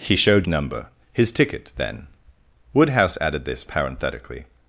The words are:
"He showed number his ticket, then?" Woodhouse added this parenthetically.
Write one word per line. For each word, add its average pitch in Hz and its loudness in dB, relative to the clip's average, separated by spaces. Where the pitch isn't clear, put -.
"He 101 2
showed 101 4
number 71 -4
his 120 0
ticket, - -2
then?" - -8
Woodhouse 131 4
added 76 -2
this - -8
parenthetically. 65 -6